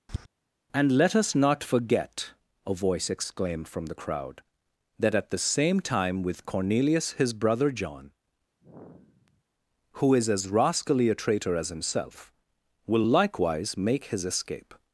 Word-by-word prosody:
"And 140 -2 +3
let 180 +8 +5
us 215 -7 +2
not 140 +1 +3
forget," 120 -1 -1 0.3
a 95 - -2
voice 90 -2 -1
exclaimed 80 -4 -5
from 85 -3 -8
the - - -9
crowd, - - -8 0.6
"that - - +2
at - - -1
the - - -3
same 170 +7 +3
time 95 - -1
with 90 -3 -5
Cornelius 130 +12 +1
his 130 -5 0
brother 115 +6 +1
John, 75 - -8 1.8
who 135 -1 +3
is 115 -3 +3
as 95 -2 0
rascally 125 - +3
a - - +2
traitor 100 -3 -1
as 80 -2 -2
himself, 80 -2 -5 0.5
will 110 +1 +2
likewise 105 - +2
make 115 +9 -1
his 100 -6 -5
escape." 90 - -5
110 Hz, 135 wpm, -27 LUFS, 95-140 Hz, 1.8 s, let